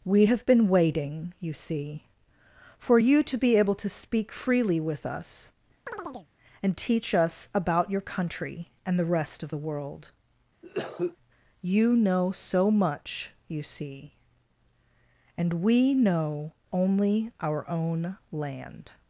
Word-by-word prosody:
We 205 +2 +6
have 230 +1 +2
been 235 -6 +6
waiting, 160 -1 +1
you 165 -3 -6
see, 150 0 -7 0.7
for 240 -2 +5
you 275 +6 +6
to 265 - -2
be 245 -2 +4
able 205 -1 +4
to 200 - -5
speak 220 +2 -3
freely 240 -10 +1
with 155 -2 -5
us, - - -8 1.1
and 190 -3 +1
teach 230 +1 +1
us 165 -2 +1
about 175 -1 +1
your 195 - 0
country 175 -2 -6 0.2
and 185 -1 0
the 175 - +1
rest 165 -2 -2
of 160 - -11
the 155 - -6
world. 145 -1 -8 1.5
You 215 +6 +3
know 185 -5 +3
so 190 +1 +1
much, 185 -9 -1
you 155 -3 -6
see, 145 -1 -10 1.2
and 170 0 0
we 240 +9 +4
know 160 - +1 0.2
only 200 +4 +2
our 150 -1 -4
own 165 +2 -3
land." 145 -4 -9
180 Hz, 130 wpm, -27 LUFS, 160-210 Hz, 1.5 s, We